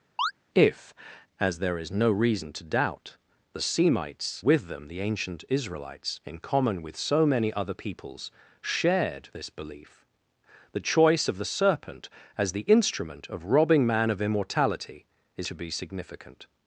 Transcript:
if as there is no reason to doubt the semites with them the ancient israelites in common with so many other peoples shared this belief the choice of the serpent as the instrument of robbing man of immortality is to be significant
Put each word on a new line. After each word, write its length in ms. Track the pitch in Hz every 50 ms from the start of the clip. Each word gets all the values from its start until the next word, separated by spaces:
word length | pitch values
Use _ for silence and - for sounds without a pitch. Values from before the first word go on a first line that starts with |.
| _ _ _ - - - - _ _ _ _
if 380 | - 156 101 - - - - - - - - - - - _ _ _
as 180 | 101 95 85 80
there 200 | 95 92 87 82
is 120 | 82 82
no 200 | 92 101 117 117
reason 420 | 101 98 117 120 110 92 80 76
to 120 | 76 - 85
doubt 520 | 80 110 120 143 104 73 - _ - - _ _ _ _ _ _ _ _
the 60 | 90
semites 840 | - - - - 175 175 131 95 78 73 71 _ - - - - -
with 240 | 127 156 143 98 82
them 180 | 80 71 73
the 140 | - 87 90
ancient 440 | 98 107 110 - - 95 87 82 - _
israelites 720 | 131 143 127 101 87 76 69 69 69 69 - - - - _
in 140 | - 80 82
common 440 | - - - 135 131 120 101 87
with 140 | 82 78 -
so 300 | - - - 143 156 160
many 260 | 151 135 120 110 107 -
other 200 | 104 98 90
peoples 580 | 92 - - 107 90 - - 67 67 67 - - _ - - _ _ _
shared 680 | - - - - - 170 185 190 139 87 73 67 - -
this 160 | _ - - -
belief 560 | _ - 80 76 73 73 76 - _ _ _ _ _ _ _ _ _ _ _ _ - - - _
the 100 | _ 104
choice 480 | 90 - - 160 160 160 165 151 - -
of 80 | 98 92
the 100 | 104 -
serpent 600 | - - 196 196 165 - - - 69 65 - - - - - - _
as 160 | - 104 95
the 140 | 85 101 -
instrument 600 | 196 208 233 214 - - - 92 78 73 71 - -
of 200 | 107 85 82 92
robbing 360 | 117 147 160 151 165 147 127
man 240 | 117 113 110 113 113
of 100 | 107 92
immortality 840 | 104 104 107 104 95 - - 151 143 113 90 78 - - 73 71 _ _ _ _ _ _ _ -
is 100 | 90
to 120 | - 90
be 140 | 78 87 82
significant 760 | - - 92 85 95 92 87 - 82 _ - - 62 _ - _ _ _ _